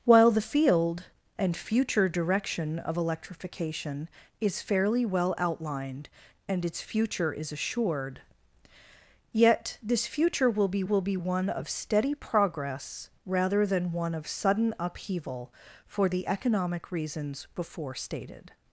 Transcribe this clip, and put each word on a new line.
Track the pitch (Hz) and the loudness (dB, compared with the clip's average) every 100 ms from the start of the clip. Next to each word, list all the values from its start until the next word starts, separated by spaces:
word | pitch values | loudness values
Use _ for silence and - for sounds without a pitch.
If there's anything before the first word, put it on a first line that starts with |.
While | - 226 226 | 10 10 10
the | 214 | 6
field | - 285 302 170 170 170 - _ _ - | 2 4 6 6 2 -2 -10 _ _ -2
and | 185 | -2
future | 170 - 233 262 - 190 | -2 0 0 2 2 2
direction | 175 165 196 - - 156 160 | 0 0 0 -2 -4 -4 -4
of | - 165 | -4 -2
electrification | 165 160 - 170 180 - 160 156 151 143 160 - - _ | -2 -4 -8 -12 -12 -6 -6 -4 -8 -8 -8 -14 -20 _
is | 208 - | -4 -4
fairly | - 190 202 240 | -2 0 2 0
well | 233 180 180 - | 0 0 0 0
outlined | 175 165 160 139 135 131 147 - - _ - | -2 -2 -6 -6 -6 -10 -14 -20 -20 _ -4
and | 185 | -2
its | 170 - | -2 -6
future | - 214 220 - 165 | -4 -2 -2 0 -2
is | - 156 | -2 -8
assured, | 147 - 240 220 147 135 131 - _ _ _ _ - - - _ _ _ | -6 -6 -2 -2 -2 -6 -10 -20 _ _ _ _ -20 -20 -20 _ _ _
yet | 220 226 - - - | 4 6 4 -2 -12
this | 214 233 - | -2 -2 -2
future | - 240 - 254 | 0 0 2 0
will | 208 196 | 2 0
be | 196 | 0
will | 190 208 | 0 0
be | 185 190 | 0 -2
one | 175 180 190 | -2 -2 -2
of | - - | -4 -6
steady | - - 208 262 294 | -8 2 2 2 -4
progress | - 214 196 151 139 139 - - - _ - | 0 2 2 0 -6 -6 -10 -12 -14 _ -2
rather | 185 185 202 | 0 2 2
than | 208 180 175 | 2 2 0
one | 170 165 165 | -2 -2 -4
of | 151 | -6
sudden | - 196 202 226 - | 0 2 4 2 0
upheaval | 175 - - 180 147 127 123 - - - _ | -6 -6 -6 -4 -4 -8 -10 -16 -20 -20 _
for | - 190 | 0 2
the | 180 - | 2 -2
economic | 190 254 214 175 175 - | -2 2 2 0 -4 -4
reasons | 175 156 160 147 139 - | -4 -4 -4 -6 -8 -10
before | - 165 - 143 | -8 -8 -6 -8
stated. | 131 - 139 113 120 - - _ | -8 -6 -8 -8 -14 -18 -20 _